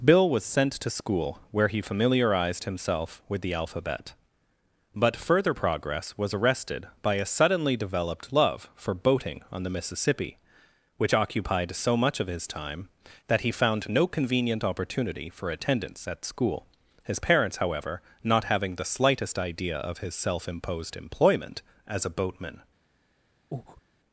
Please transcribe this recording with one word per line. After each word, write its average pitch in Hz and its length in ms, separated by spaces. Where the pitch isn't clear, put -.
Bill 175 240
was 127 160
sent 135 300
to - 160
school, 82 480
where 107 160
he 107 120
familiarized 104 840
himself 90 680
with 98 120
the 90 120
alphabet; 82 640
but 113 200
further 180 380
progress 76 680
was 104 160
arrested 107 540
by 104 120
a 98 100
suddenly 160 500
developed 90 580
love 131 440
for - 180
boating 120 460
on 92 140
the 92 60
Mississippi, - 680
which 107 140
occupied 95 640
so 120 220
much 123 240
of 92 80
his 87 180
time 76 420
that 113 140
he 123 200
found 110 280
no 135 180
convenient 120 560
opportunity 90 680
for 87 220
attendance 92 580
at - 200
school, - 400
his - 140
parents, 135 400
however, 82 440
not 113 220
having 95 320
the 82 160
slightest 127 480
idea 90 380
of 87 220
his 90 140
self 90 360
imposed 85 480
employment - 640
as 104 180
a 90 80
boatman. 92 520